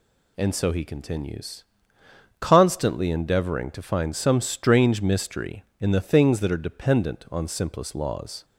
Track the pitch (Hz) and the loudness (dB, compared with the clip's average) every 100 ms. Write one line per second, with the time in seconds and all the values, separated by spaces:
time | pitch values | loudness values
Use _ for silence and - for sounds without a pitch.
0 | _ _ _ - 98 - 92 85 76 71 | _ _ _ -4 -2 0 -2 -2 -6 -10
1 | - 80 71 73 - - _ _ _ _ | -8 -8 -6 -10 -14 -18 _ _ _ _
2 | - - _ _ - 165 185 - 113 64 | -20 -20 _ _ 4 6 6 2 -2 0
3 | 90 82 82 92 90 69 64 - - 95 | -2 -2 0 0 0 -4 -6 -10 -4 -2
4 | 80 78 139 127 - - - 120 123 107 | -2 -2 0 0 -2 -2 4 6 4 2
5 | 98 95 - - 50 - _ _ 101 95 | 0 0 -2 -8 -10 -12 _ _ 0 0
6 | - 151 143 113 98 87 85 - 135 135 | 4 4 4 2 0 -2 -4 -6 0 0
7 | 80 60 - 85 80 - 78 - 69 73 | 0 -8 -8 -6 -6 -4 -6 -6 -10 -6
8 | 73 50 - - _ | -6 -6 -10 -16 _